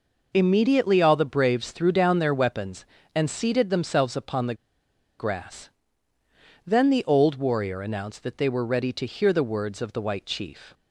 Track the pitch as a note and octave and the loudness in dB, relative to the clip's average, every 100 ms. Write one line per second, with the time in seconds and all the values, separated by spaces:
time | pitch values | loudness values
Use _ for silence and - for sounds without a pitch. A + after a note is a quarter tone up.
0 | _ _ _ F#3+ F#3 G3 A3+ C4+ G3+ F#3+ | _ _ _ 0 4 4 4 2 4 4
1 | D#3+ D3+ D3 C#3 C3 B2 - - E3+ F#3 | 6 4 0 2 2 0 -6 -2 0 2
2 | F3+ F3+ D3+ C#3 B2 - G2 F#2 - _ | 2 2 0 0 0 -2 -10 -12 -20 _
3 | _ D#3 D#3 - A3+ A#3+ G3+ F3+ D#3+ D#3 | _ -2 -2 -2 -2 0 0 0 0 0
4 | C3 C3+ - C3+ A#2+ A#2 _ _ _ _ | 0 -4 -6 -4 -4 -6 _ _ _ _
5 | _ _ A2 F#2 E2+ - - _ _ _ | _ _ -6 -6 -10 -20 -20 _ _ _
6 | _ _ _ _ _ _ - A3+ C#4 C4 | _ _ _ _ _ _ 0 2 4 2
7 | - C#3+ D3+ C3+ C3+ A#2 G2 F#2 G2+ G#2 | 2 4 4 2 -2 -2 -2 -6 -6 -6
8 | G#2 - B2+ - C#3 B2+ A#2 B2 B2+ - | -8 -10 -12 -4 -2 -2 -2 -2 -2 -6
9 | B2 - G3+ E3+ B2 G#2+ G#2 G2 A#2 A#2 | -10 0 2 2 -2 -4 -6 -8 -8 -6
10 | G#2+ G2+ - - F2+ C#2 - _ _ | -4 -6 -8 -10 -10 -14 -20 _ _